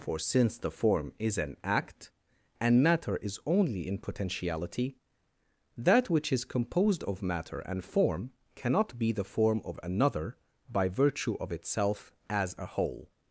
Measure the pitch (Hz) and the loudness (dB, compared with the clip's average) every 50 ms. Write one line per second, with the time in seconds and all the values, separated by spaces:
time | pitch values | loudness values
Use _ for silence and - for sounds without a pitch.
0 | - - 80 80 - - - 131 123 110 - - - 82 - - - 110 98 80 | -4 -4 -6 -4 -4 0 2 2 2 2 0 -4 -6 -6 -4 0 2 2 2 2
1 | 73 69 - _ 107 110 98 95 78 71 65 _ - 92 101 123 165 - - _ | -2 -6 -8 _ -4 -2 -2 -2 -4 -4 -6 _ -2 0 0 0 0 -4 -18 _
2 | - - _ _ _ _ _ _ _ _ _ _ 117 117 120 123 139 165 170 160 | -20 -20 _ _ _ _ _ _ _ _ _ _ 2 4 6 6 6 6 4 2
3 | - 120 98 - - 104 - - _ 143 170 202 196 143 107 92 78 90 98 98 | 0 -2 -4 -2 -2 -6 -8 -6 _ 0 2 2 2 2 0 -2 -2 -4 -4 -4
4 | - - - - 98 92 - - 92 87 80 80 87 - - - 123 135 - _ | -4 -8 -4 -4 -4 -4 -4 -4 -4 -4 -2 -2 -4 -4 -2 -2 -2 -2 -4 _
5 | _ _ _ _ _ _ _ _ _ _ _ _ _ _ _ 120 120 165 202 254 | _ _ _ _ _ _ _ _ _ _ _ _ _ _ _ 0 4 6 6 6
6 | 247 - 170 151 - - 135 123 - _ - 127 117 - - 175 202 214 190 156 | 4 4 0 0 2 2 -2 -2 -2 _ -2 -2 -2 2 2 2 2 2 2 0
7 | - - 98 90 98 90 87 82 78 - - 69 - - 92 92 - - - 190 | -2 -4 -4 -2 -2 -2 -2 -2 -4 -6 -8 -8 -6 -4 -6 -6 -6 -2 0 2
8 | 185 113 82 82 107 131 _ _ _ _ _ - - 120 135 190 220 - - 117 | 2 2 0 -2 -4 -8 _ _ _ _ _ -6 -2 0 2 2 0 -2 -2 -2
9 | 113 113 107 101 95 - - 113 110 110 107 110 - - 82 - - 90 92 101 | -2 0 0 -2 -4 -4 0 2 4 4 2 0 -2 -6 -8 -6 -6 -2 0 2
10 | 131 143 - 92 78 98 - _ _ _ _ _ _ - 113 98 95 92 92 117 | 2 2 2 -2 -4 -4 -8 _ _ _ _ _ _ -4 -2 0 0 0 2 2
11 | 135 143 139 - - - 101 - 85 90 87 85 - - - 110 101 101 104 - | 2 2 2 0 -4 -4 -2 -4 -4 -6 -6 -8 -6 -6 -2 0 0 0 0 -2
12 | - - _ _ _ - 107 101 95 92 95 - 92 - - - 90 76 62 58 | -8 -20 _ _ _ -4 -2 -2 -2 -2 -4 -8 -10 -6 -2 -2 -2 -2 -2 -8
13 | - _ _ _ _ _ | -14 _ _ _ _ _